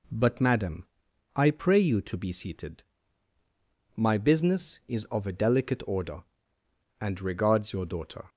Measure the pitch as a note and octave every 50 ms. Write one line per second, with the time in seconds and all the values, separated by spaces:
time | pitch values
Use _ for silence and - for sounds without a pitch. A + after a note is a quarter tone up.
0 | _ - - A2+ B2 A#2+ - - B2 B2+ B2 A2 G#2 F2 D#2+ D2 - _ _ _
1 | _ _ _ _ _ _ _ - C#3+ D3+ D3 - - F3 G3 G#3 G3+ D#3+ A#2 G2+
2 | F2+ - - F2+ G2 F#2 F2 - - F#2+ E2 - - D#2 E2 - _ _ _ _
3 | _ _ _ _ _ _ _ _ _ _ _ _ _ _ _ _ _ _ _ -
4 | A2 A2 A2 G#2 G#2 C#3 D#3 D#3+ E3 F3 F#3 F#3 - - - - _ - A#2+ A2
5 | G#2 - - G#2+ G2+ G2+ F2+ F2 G#2 A2+ B2 C3 B2+ - C3 - - - G2 F#2+
6 | F2+ E2 D2+ E2 - _ _ _ _ _ _ _ _ _ _ _ _ _ _ _
7 | A2 G2+ F#2+ F2+ F#2+ F#2+ F2+ F2 G#2+ G#2+ A2 A2 G#2 - - F#2+ F2+ E2+ F2+ E2
8 | E2 - - - F#2+ - _